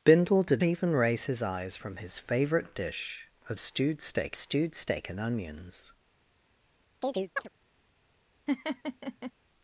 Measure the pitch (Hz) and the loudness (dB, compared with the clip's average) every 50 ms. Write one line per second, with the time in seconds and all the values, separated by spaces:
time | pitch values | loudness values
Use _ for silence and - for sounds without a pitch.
0 | _ 156 160 170 175 - 202 190 180 - 143 117 175 170 170 - - 175 160 135 | _ 10 8 8 8 4 4 2 4 4 2 4 4 2 2 0 0 2 4 4
1 | 117 117 117 113 - - 131 113 117 98 92 92 92 95 - - - 107 98 95 | 4 4 2 0 -2 -4 -2 -2 -2 -2 -2 -4 -6 -8 -8 -10 -10 -10 -10 -10
2 | 107 104 - - - - 123 127 143 147 160 170 175 - - - 92 78 - - | -10 -10 -10 -12 -4 -2 2 2 2 4 2 0 0 -2 -6 -4 -4 -4 -4 -6
3 | - - - - - _ _ _ _ - 113 - - - - - 131 147 160 - | -10 -10 -12 -14 -16 _ _ _ _ -8 -6 -6 -6 -6 -2 0 0 0 0 0
4 | - - - 113 76 71 - - - - - 139 160 165 - - - - 95 76 | -2 0 0 0 -2 -2 -6 -10 -6 -2 0 0 0 0 -4 -6 -4 -4 -4 -4
5 | - - 90 98 107 117 120 113 90 78 76 80 90 90 - - - - - _ | -4 -8 -6 -4 -2 -2 -2 -2 -4 -6 -10 -12 -14 -16 -14 -16 -16 -18 -20 _
6 | _ _ _ _ _ _ _ _ _ _ _ _ _ _ _ _ _ _ _ _ | _ _ _ _ _ _ _ _ _ _ _ _ _ _ _ _ _ _ _ _
7 | - 269 269 190 196 180 _ - - 208 _ _ _ _ _ _ _ _ _ _ | -4 -2 -2 -2 -4 -4 _ -8 -10 -10 _ _ _ _ _ _ _ _ _ _
8 | _ _ _ _ _ _ _ _ _ - 277 - - 311 262 - _ 302 - - | _ _ _ _ _ _ _ _ _ -2 -2 -2 -2 -6 -6 -4 _ -10 -10 -8
9 | - 269 - _ - 254 _ _ _ _ _ _ | -14 -14 -12 _ -12 -12 _ _ _ _ _ _